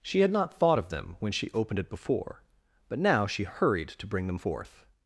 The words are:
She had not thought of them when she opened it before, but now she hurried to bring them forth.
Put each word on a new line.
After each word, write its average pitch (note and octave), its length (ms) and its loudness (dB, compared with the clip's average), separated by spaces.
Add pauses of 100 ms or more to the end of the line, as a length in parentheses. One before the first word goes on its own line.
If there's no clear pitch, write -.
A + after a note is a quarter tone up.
She - 180 0
had G3 120 6
not G3 220 0
thought E3 260 4
of F2+ 120 -2
them E2+ 320 -8
when G#2 100 -2
she - 200 -4
opened A2 280 -2
it F#2 100 -4
before, - 540 -4 (460)
but A#2+ 100 -4
now C#3+ 280 4
she G2 180 -4
hurried F#2+ 440 0
to - 180 -14
bring F#2+ 200 -2
them F2+ 120 -2
forth. - 500 -6 (200)